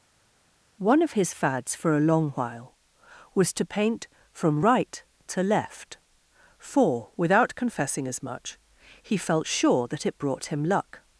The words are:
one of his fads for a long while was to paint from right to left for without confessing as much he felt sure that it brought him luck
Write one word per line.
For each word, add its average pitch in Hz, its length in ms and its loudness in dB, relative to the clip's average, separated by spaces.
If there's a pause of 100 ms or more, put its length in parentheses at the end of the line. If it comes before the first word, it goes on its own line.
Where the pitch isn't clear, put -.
(800)
one 247 240 4
of 311 100 0
his 190 200 0
fads 131 420 -2
for 156 220 0
a 147 40 2
long 160 300 2
while 120 460 -8 (580)
was 185 200 2
to 208 100 -4
paint 214 420 -4 (240)
from 151 320 0
right 214 420 2 (260)
to - 140 -4
left 190 540 -4 (640)
for 143 580 0
without 190 380 4
confessing 151 520 -4
as 127 160 -8
much - 360 -12 (440)
he - 140 -2
felt 160 300 0
sure 147 420 2
that - 160 -10
it - 140 -4
brought - 340 -4
him 147 120 -2
luck 185 360 -2 (200)